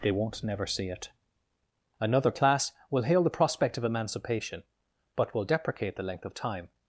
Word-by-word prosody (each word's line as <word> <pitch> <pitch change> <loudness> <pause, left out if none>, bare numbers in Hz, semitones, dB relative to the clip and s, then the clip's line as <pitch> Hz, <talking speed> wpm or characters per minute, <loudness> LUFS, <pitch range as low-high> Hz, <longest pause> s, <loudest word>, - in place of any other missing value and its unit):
They 105 - +3
won't 105 +2 -2
never 100 -3 -2
see 95 -1 -2
it. 90 - -8 0.9
Another 125 +5 +4
class 140 0 +4 0.2
will 130 -3 +2
hail 175 +1 +5
the 160 - +4
prospect 160 -3 +2
of 120 - -4
emancipation, 115 0 -3 0.5
but - - 0
will - - 0
deprecate 160 - -1
the 95 - -4
length 95 -2 -7
of - - -9
time. - - -6
115 Hz, 175 wpm, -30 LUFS, 100-140 Hz, 0.9 s, hail